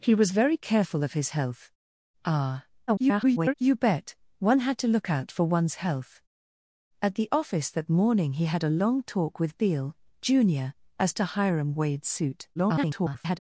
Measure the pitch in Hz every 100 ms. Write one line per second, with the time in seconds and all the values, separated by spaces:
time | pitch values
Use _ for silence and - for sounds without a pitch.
0 | - 214 202 190 269 320 - 220 190 151
1 | 143 156 139 151 127 123 - _ _ _
2 | _ _ - 156 135 131 _ - - 208
3 | 262 208 262 247 165 285 254 254 233 147
4 | - - - _ 196 269 247 262 240 220
5 | - 143 - - 165 170 165 - 180 135
6 | 131 - _ _ _ _ _ _ _ _
7 | 208 196 220 302 311 170 139 165 156 165
8 | 220 220 151 135 165 170 156 160 208 269
9 | - 196 156 - 165 - 208 151 135 -
10 | - _ - 269 214 143 135 - - -
11 | 185 - 185 208 196 165 147 147 151 143
12 | - - 147 - - 160 190 - 165 -
13 | 165 139 165 180 _